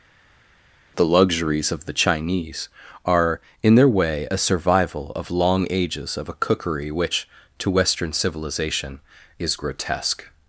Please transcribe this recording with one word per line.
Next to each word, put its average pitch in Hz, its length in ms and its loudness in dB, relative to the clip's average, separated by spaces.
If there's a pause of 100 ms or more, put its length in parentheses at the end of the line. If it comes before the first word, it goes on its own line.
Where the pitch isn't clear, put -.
(960)
The 87 100 4
luxuries 82 680 2
of 80 140 -8
the 76 60 -8
Chinese 80 760 -2 (360)
are, 85 360 2 (220)
in 110 120 8
their 135 140 8
way, 80 420 0
a 98 60 -2
survival 90 760 0
of 85 160 -6
long 90 380 2
ages 87 480 -4
of 76 120 -6
a - 60 -12
cookery 76 560 -2
which 82 360 -4 (320)
to 101 120 -2
western 90 420 0
civilization 78 880 -4 (400)
is 82 160 -4
grotesque. - 720 -6 (220)